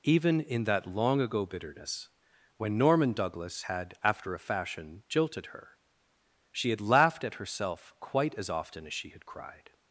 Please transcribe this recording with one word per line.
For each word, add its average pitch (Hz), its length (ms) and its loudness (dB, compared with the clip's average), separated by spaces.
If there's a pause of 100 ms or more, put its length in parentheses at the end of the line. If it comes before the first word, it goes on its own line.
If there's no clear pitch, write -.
Even 160 380 4
in 120 220 -2
that 104 240 0
long 117 340 2
ago 110 240 0
bitterness, 82 640 -10 (480)
when 107 200 -2
Norman 143 360 6
Douglas 87 500 -4
had, 90 400 -6
after 104 320 0
a 85 60 -6
fashion, 85 720 -6
jilted 156 380 -2
her, - 300 -18 (760)
she - 160 -2
had 107 120 0
laughed 135 440 6
at 110 100 -6
herself - 640 -6
quite 143 360 0
as 104 160 -6
often 80 340 -6
as 76 80 -10
she - 160 -10
had - 160 -20
cried. - 460 -16 (200)